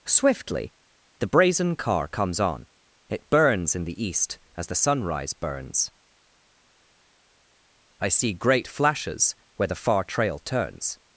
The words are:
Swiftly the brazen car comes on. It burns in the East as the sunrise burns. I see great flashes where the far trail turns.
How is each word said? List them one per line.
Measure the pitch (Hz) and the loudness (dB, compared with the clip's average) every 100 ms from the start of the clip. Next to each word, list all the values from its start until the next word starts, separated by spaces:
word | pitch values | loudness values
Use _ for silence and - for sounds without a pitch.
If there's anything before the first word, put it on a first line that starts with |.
Swiftly | - - 277 240 - 71 53 _ _ _ _ _ | 0 2 4 2 -4 -6 -6 _ _ _ _ _
the | |
brazen | 104 147 185 175 175 | 2 6 6 4 0
car | 165 - 90 73 | 0 0 0 -2
comes | - 95 85 | -2 -2 0
on. | 95 76 - _ _ _ _ | -2 -2 -12 _ _ _ _
It | 107 _ | -10 _
burns | 147 151 104 82 | 4 6 4 0
in | 90 | -2
the | 85 87 | -4 -4
East | 107 85 - - _ | -4 -2 -4 -6 _
as | - 85 | -10 -6
the | 92 | -2
sunrise | 143 143 92 76 69 | 0 0 0 -4 -4
burns. | - 78 69 65 - - _ _ _ _ _ _ _ _ _ _ _ _ _ _ _ _ _ _ _ _ _ | -6 -6 -6 -6 -4 -4 _ _ _ _ _ _ _ _ _ _ _ _ _ _ _ _ _ _ _ _ _
I | 101 | -2
see | - 120 | 0 0
great | 87 120 127 - | 2 2 2 0
flashes | - 147 147 - - - - _ - | 0 0 0 -6 -2 -2 -4 _ -2
where | 98 | -2
the | |
far | 90 - 101 | 0 2 2
trail | 92 - 107 73 | 0 0 0 -2
turns. | - 127 76 50 - - _ | -4 -2 -2 -6 -10 -10 _